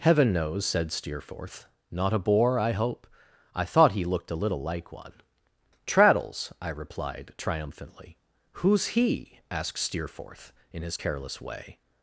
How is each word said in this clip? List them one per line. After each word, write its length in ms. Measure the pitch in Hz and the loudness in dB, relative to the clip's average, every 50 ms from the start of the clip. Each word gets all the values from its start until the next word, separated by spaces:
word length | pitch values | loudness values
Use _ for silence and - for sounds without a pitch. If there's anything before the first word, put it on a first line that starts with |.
'Heaven 320 | - 160 165 147 135 113 92 | 4 4 6 6 4 4 4
knows,' 320 | 85 80 78 82 101 95 | 2 0 0 -2 -4 -4
said 260 | - - 87 82 78 | -2 -2 -2 -2 -2
Steerforth. 760 | - - - - 71 71 - - - - 80 - - - - _ _ _ _ _ | -6 -8 -6 -6 -8 -8 -8 -10 -12 -12 -12 -12 -12 -16 -20 _ _ _ _ _
'Not 200 | - 85 95 98 | -4 -2 0 0
a 60 | 107 | 0
bore, 400 | 104 90 107 104 104 117 123 127 | 0 2 4 4 4 4 4 2
I 140 | 120 104 117 | 2 0 0
hope? 340 | 110 92 110 123 - - - _ - _ - _ _ _ _ _ _ | 0 0 -2 -2 -4 -8 -14 _ -20 _ -20 _ _ _ _ _ _
I 120 | - 92 | -6 -6
thought 260 | - - 156 160 127 | 2 6 6 6 6
he 120 | 95 104 87 | 6 0 0
looked 280 | 87 90 87 - - | 0 -2 -2 -2 -4
a 40 | 85 | -4
little 280 | 80 98 107 92 71 69 | -2 0 -2 -2 -2 -4
like 280 | 80 85 87 85 - | -4 -6 -6 -8 -10
one.' 300 | - - - - _ - _ _ _ _ _ _ _ _ _ _ _ _ _ | -16 -16 -16 -18 _ -20 _ _ _ _ _ _ _ _ _ _ _ _ _
'Traddles!' 680 | - - 190 208 202 131 98 - 53 - - - - - _ | 0 6 8 8 8 8 4 0 -4 -10 -10 -10 -12 -12 _
I 100 | 87 82 | -8 -8
replied, 640 | 78 76 76 - - - 73 69 67 69 71 - _ | -6 -8 -10 -8 -6 -6 -4 -4 -6 -8 -12 -14 _
triumphantly. 800 | - - 92 85 78 78 73 - - 73 69 - - - 90 - _ _ _ _ _ _ _ _ | -6 -4 -4 -2 -2 -4 -8 -10 -12 -14 -14 -14 -20 -20 -20 -20 _ _ _ _ _ _ _ _
'Who's 340 | - - 190 208 202 - - - | 2 4 4 4 4 2 0 0
he?' 440 | 233 247 226 127 71 - _ - - _ _ | 2 2 2 0 -2 -4 _ -20 -20 _ _
asked 260 | - 80 - - - | -4 -4 -4 -4 -6
Steerforth, 760 | - - - - 82 80 69 - - - 50 - - - - _ _ _ _ - | -6 -6 -4 -4 -4 -6 -6 -10 -12 -14 -14 -16 -20 -20 -20 _ _ _ _ -10
in 80 | 82 | -8
his 160 | 82 85 - | -8 -6 -8
careless 460 | - - 82 76 71 67 65 - - | -4 -4 -4 -4 -4 -8 -10 -12 -12
way. 380 | - - 55 - - - - _ _ _ _ _ | -10 -10 -10 -10 -12 -16 -20 _ _ _ _ _